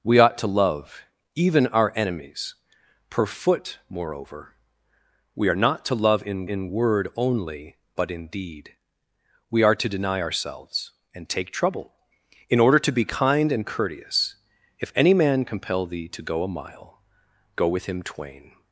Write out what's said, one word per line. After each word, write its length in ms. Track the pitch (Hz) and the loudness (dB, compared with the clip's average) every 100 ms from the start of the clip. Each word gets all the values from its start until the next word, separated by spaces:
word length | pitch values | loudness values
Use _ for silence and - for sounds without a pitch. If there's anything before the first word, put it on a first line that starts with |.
We 140 | - 120 | 6 8
ought 220 | 120 - | 8 4
to 80 | 107 | -2
"love 560 | 98 98 73 69 - _ _ _ | 2 2 2 -8 -20 _ _ _
even 320 | - 180 156 127 | -2 2 4 4
our 260 | 113 107 | 2 2
enemies 600 | 113 101 85 71 - - - _ _ _ _ _ | 0 -2 -4 -10 -12 -12 -14 _ _ _ _ _
per 160 | - 104 | -4 -4
foot, 500 | - - 180 - - _ | -2 0 0 -4 -18 _
Moreover 680 | 87 82 71 69 76 73 _ _ _ _ _ _ _ _ | -8 -6 -8 -12 -16 -18 _ _ _ _ _ _ _ _
we 120 | - 101 | -2 0
are 80 | |
not 300 | 90 117 160 | 4 2 0
to 100 | - | -4
love 280 | 123 107 107 | 0 2 2
in 240 | 104 98 92 | -2 -8 -6
in 240 | 101 92 | -6 -6
word 380 | 101 120 104 95 | -2 0 0 -2
only, 640 | - 127 120 82 76 76 _ _ | -2 -2 -2 -4 -10 -14 _ _
but 160 | - 87 | -6 -4
in 180 | 85 82 | -6 -8
deed. 460 | 101 92 76 - _ _ _ _ _ _ _ _ | -10 -10 -12 -20 _ _ _ _ _ _ _ _
We 120 | 117 | 4
are 120 | 107 | 4
to 140 | 107 107 | 4 -2
deny 320 | 98 98 95 | -4 -2 -2
ourselves, 680 | 82 - 76 67 69 - - _ _ | -4 -6 -8 -12 -10 -10 -10 _ _
and 140 | 90 82 | -16 -8
take 220 | - 90 | -6 -6
trouble, 420 | - 180 151 - _ _ _ _ _ _ | -2 -2 -2 -14 _ _ _ _ _ _
in 100 | 120 | 4
order 200 | 120 147 | 6 6
to 200 | - 120 | 2 0
be 60 | |
kind 480 | 107 - 135 147 151 | -2 0 2 2 2
and 140 | 120 104 | 0 -4
courteous. 720 | - 101 73 - - - - _ _ _ _ | -4 -4 -6 -6 -4 -4 -8 _ _ _ _
If 140 | - | -4
any 180 | - 160 | 2 4
man 320 | 190 147 135 | 4 4 2
compel 400 | 123 101 - 92 | -2 -6 -4 -4
thee 240 | 90 87 82 | -4 -6 -8
to 140 | - | -12
go 200 | 80 80 | -6 -4
a 60 | 92 | -4
mile, 540 | 82 67 - - _ _ _ _ _ _ | -6 -12 -18 -20 _ _ _ _ _ _
go 140 | - 85 | 0 0
with 160 | 90 | 0
him 180 | - 90 | -4 -8
twain." 500 | - - 71 69 64 _ _ | -10 -12 -14 -16 -20 _ _